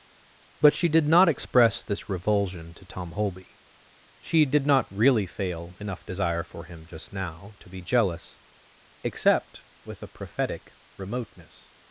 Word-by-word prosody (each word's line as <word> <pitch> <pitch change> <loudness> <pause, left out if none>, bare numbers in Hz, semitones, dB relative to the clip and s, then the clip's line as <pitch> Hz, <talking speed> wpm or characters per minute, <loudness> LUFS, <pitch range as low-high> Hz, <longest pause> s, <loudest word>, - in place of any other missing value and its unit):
But 150 -1 +8
she 170 - +2
did 160 -1 +3
not 175 +4 +7
express 125 -7 +3
this 100 0 -5
revulsion 95 -3 -2
to 95 - -17
Tom 90 -2 -8
Holby. 95 -2 -5 0.6
She 160 -2 +3
did 145 +1 +1
not 140 -2 +3
really 110 -2 +4
fail 90 -2 -6
enough 100 -2 -7
desire 85 -3 -2
for 85 0 -12
him 80 -2 -13
just 80 -2 -12
now 95 +1 -7
to - - -18
be 95 0 -10
jealous, 95 -4 -1 0.7
except - - 0 0.2
with - - -10
a - - -8
prophetic - - -6 0.2
remoteness. 110 +4 -9
100 Hz, 145 wpm, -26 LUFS, 90-125 Hz, 0.7 s, But